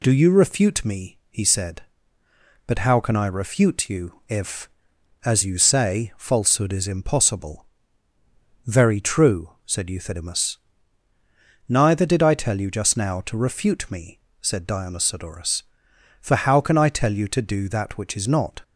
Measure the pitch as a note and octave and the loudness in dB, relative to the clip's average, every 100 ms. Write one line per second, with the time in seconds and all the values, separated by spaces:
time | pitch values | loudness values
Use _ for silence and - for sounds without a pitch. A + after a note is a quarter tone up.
0 | C3 C3+ E3 G3 F#3 - G#3 G3 G#2+ G2 | 4 6 6 6 4 4 2 2 -4 -6
1 | F#2+ _ _ - G2 - F2 D#2+ - _ | -10 _ _ -2 0 0 -2 -10 -20 _
2 | _ _ _ _ _ _ - G#2 A2 B2 | _ _ _ _ _ _ -4 -2 2 2
3 | - G#2+ G2+ F#2 G2 - G3 - - F#2+ | 2 0 0 -4 -6 2 2 2 -6 -8
4 | F2 _ _ G#2+ F#2 - - _ _ _ | -8 _ _ -6 -6 -12 -16 _ _ _
5 | _ _ B2 G#2+ F#2+ F2+ - C#3 A2 G2+ | _ _ 0 0 0 0 2 2 0 -2
6 | A2+ - - A#2+ G2+ - G2 F#2+ F#2+ F#2+ | -4 -10 -2 0 2 0 -2 -4 -4 -6
7 | - C#3+ - G2 D2+ - _ _ _ _ | -2 0 0 -2 -10 -14 _ _ _ _
8 | _ _ _ _ _ _ - A#2 A#2 G#2 | _ _ _ _ _ _ 0 4 4 2
9 | - - D3+ F#2 D#2+ _ - - F2+ F#2 | -2 4 4 4 -6 _ -8 -8 -6 -8
10 | - F2 E2+ E2+ - - _ _ _ _ | -8 -10 -8 -4 -6 -6 _ _ _ _
11 | _ _ _ _ _ _ - B2 D3+ E3 | _ _ _ _ _ _ -2 4 4 4
12 | F3 E3+ D#3 D3+ - G2 G2 G#2 G2+ A#2 | 2 4 4 2 0 -2 -4 -2 -2 0
13 | G2 F#2 - A2 B2 - G#3 F#3+ - F#2 | -2 -4 -6 -4 -4 -2 -2 -2 -6 -10
14 | E2 - _ _ - F#2+ E2+ G2 F#2 F2 | -12 -20 _ _ -6 -6 -6 -6 -6 -4
15 | - F2 E2+ E2+ - - _ _ _ _ | -4 -4 -12 -10 -6 -6 _ _ _ _
16 | _ _ - C#3 C3+ C#3+ - D#3+ D3+ - | _ _ -2 0 4 2 4 2 2 2
17 | A2+ G2+ G#2 - G#2+ G2+ G2 G#2+ G2+ - | -2 0 -2 -4 -4 -4 -2 -4 -6 -8
18 | G2 - G2+ D3+ G2 - - | -10 -6 0 0 -2 -10 -20